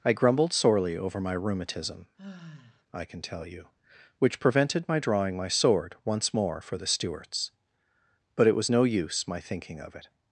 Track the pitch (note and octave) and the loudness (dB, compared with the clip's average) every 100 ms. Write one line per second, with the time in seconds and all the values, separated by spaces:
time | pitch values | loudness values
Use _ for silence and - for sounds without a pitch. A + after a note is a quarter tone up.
0 | B2 A2 B2 C3+ E3 - B2 G#2 F#2 E2+ | 2 4 4 4 2 4 4 4 2 -2
1 | F#2+ - F#2 F#2 G2+ F#2+ E2+ - D#2+ - | -4 -4 -4 -2 -2 -4 -4 -6 -8 -10
2 | E2+ _ G3 F3+ E3 D3+ A#2+ _ _ - | -18 _ -18 -16 -18 -20 -20 _ _ -12
3 | E2 F2+ - F2+ E2+ F2 - _ _ - | -10 -12 -10 -10 -10 -14 -18 _ _ -20
4 | - _ B2+ - C3 C#3 C#3+ E3+ E3+ D#3 | -20 _ 0 4 4 4 2 -2 -2 -2
5 | B2 G2+ G2 F#2 F#2 - C3+ F#2+ E2+ - | 2 2 0 -2 -4 2 4 4 0 -8
6 | - G#2+ - A2+ F#2+ D#2+ - F#2 F#2+ - | -4 -4 -2 -2 -2 -4 -8 -8 -4 -4
7 | F#2+ D2+ - - - _ _ _ _ _ | -4 -6 -10 -10 -10 _ _ _ _ _
8 | _ _ _ - A2 A2 G#2 A#2+ B2+ G#2+ | _ _ _ 4 4 6 2 2 4 2
9 | D#2 - - F2 - F#2 - D#2+ - - | -2 -6 -6 -8 -8 -10 -8 -14 -14 -16
10 | - _ _ | -20 _ _